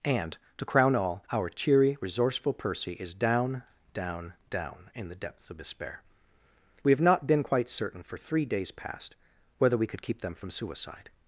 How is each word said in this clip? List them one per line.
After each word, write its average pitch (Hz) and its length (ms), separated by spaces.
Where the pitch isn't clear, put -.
And, 101 340
to - 80
crown 135 300
all, 95 360
our 98 180
cheery, 139 520
resourceful 123 520
Percy 92 400
is 87 200
down, 120 500
down, 87 400
down 87 460
in 101 140
the 87 60
depths - 340
of 85 80
despair. - 440
We 143 80
have 135 100
not 175 260
been 151 160
quite 127 260
certain - 340
for - 140
three 156 280
days 113 260
past - 440
whether 123 200
we 110 100
could - 140
keep - 200
them 90 140
from 98 160
suicide. - 580